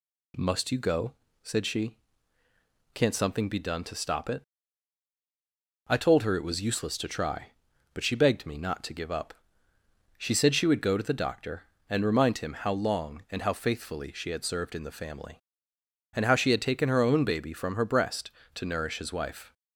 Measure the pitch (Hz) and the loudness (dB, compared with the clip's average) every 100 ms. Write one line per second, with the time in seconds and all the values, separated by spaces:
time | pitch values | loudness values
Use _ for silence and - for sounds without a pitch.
0 | _ _ _ - 92 92 - 131 95 82 | _ _ _ -2 0 0 -2 -2 0 0
1 | 113 _ _ _ - 110 101 110 110 - | -2 _ _ _ -2 -2 0 -2 -4 -8
2 | _ _ _ _ _ _ _ _ _ - | _ _ _ _ _ _ _ _ _ 0
3 | 113 - 98 113 101 101 90 85 87 - | 0 2 0 0 -2 -2 -4 -6 -6 -8
4 | - 78 - 131 _ _ _ _ _ _ | -4 -4 -2 -8 _ _ _ _ _ _
5 | _ _ _ _ _ _ _ _ - 123 | _ _ _ _ _ _ _ _ -2 2
6 | - 151 110 90 80 87 107 - 80 - | 6 6 6 0 -2 -2 -2 -2 -4 -6
7 | - - 80 71 - _ _ _ _ - | -6 -2 -2 -2 -10 _ _ _ _ -4
8 | - 120 147 110 80 73 90 - - 80 | -2 4 4 4 -6 -6 -4 -4 -6 -10
9 | 80 80 - - _ _ _ _ _ _ | -4 -4 -6 -14 _ _ _ _ _ _
10 | _ _ - 110 147 143 170 135 98 98 | _ _ -2 4 4 4 4 4 4 2
11 | - - 71 - 82 95 _ _ _ 101 | 0 -2 -2 -4 -10 -10 _ _ _ 0
12 | 104 113 131 101 78 73 101 98 107 98 | 4 6 4 2 -6 -4 -2 0 0 0
13 | 76 76 - 95 101 95 120 - - 78 | -2 -12 -10 -4 -2 0 -2 -2 -6 -8
14 | 71 - - 82 - 87 87 82 73 - | -8 -8 -6 -4 -4 -4 -4 -6 -10 -10
15 | 78 73 - - _ _ _ _ _ _ | -10 -10 -12 -16 _ _ _ _ _ _
16 | _ - 110 127 131 117 - 127 135 131 | _ -2 4 4 4 4 2 0 2 4
17 | 120 151 113 80 80 - 110 98 113 127 | 6 4 4 0 -4 -6 -4 0 2 2
18 | 98 - - _ - - 90 85 78 - | 2 -4 -12 _ -20 -8 -4 -2 -4 -6
19 | 78 87 71 - - _ _ | -6 -4 -4 -8 -18 _ _